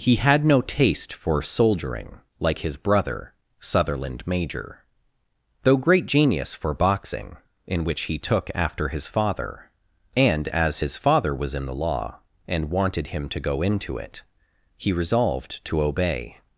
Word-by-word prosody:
He 125 -1 +5
had 140 +6 +4
no 145 -4 +6
taste - - +2
for 75 -2 -2
soldiering, 85 - 0 0.2
like 80 -1 0
his 75 -4 -3
brother, 100 +5 -1 0.2
Sutherland 65 -3 0
major; 90 -4 -5 0.8
though 130 +1 +6
great 175 +6 +4
genius 140 - +3
for - - -4
boxing, 95 +2 0 0.3
in 90 -3 -2
which 80 -1 -1
he 80 - -2
took - - 0
after - - -2
his - - 0
father, 105 -2 -3 0.5
and 120 - +4
as 80 -2 +2
his 75 -3 +1
father 70 - +2
was 70 0 -4
in 70 -1 -5
the 65 -1 -7
law 80 +4 -4 0.3
and 80 -3 -3
wanted 90 -4 -1
him 70 -1 -6
to - - -5
go 70 +1 -2
into 100 +3 -2
it, - - -8 0.5
he 100 - -1
resolved 85 - 0
to 75 -1 -1
obey. 75 -4 -2
85 Hz, 150 wpm, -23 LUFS, 75-105 Hz, 0.8 s, no